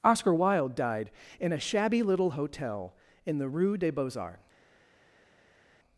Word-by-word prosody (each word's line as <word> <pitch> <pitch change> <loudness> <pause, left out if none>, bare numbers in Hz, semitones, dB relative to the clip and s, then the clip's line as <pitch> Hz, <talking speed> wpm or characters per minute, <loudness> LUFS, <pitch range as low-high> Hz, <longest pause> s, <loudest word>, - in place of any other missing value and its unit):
Oscar 225 -4 +6
Wilde 175 -6 +3
died 110 -3 -2 0.3
in 175 -2 0
a 155 - -2
shabby 220 - +2
little 190 -4 +2
hotel 125 - -6 0.3
in 155 -4 -2
the 135 -1 -3
Rue 185 +8 +1
des 170 -4 +1
Beaux 130 -5 -4
Arts. - - -10
160 Hz, 140 wpm, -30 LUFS, 130-190 Hz, 0.3 s, Oscar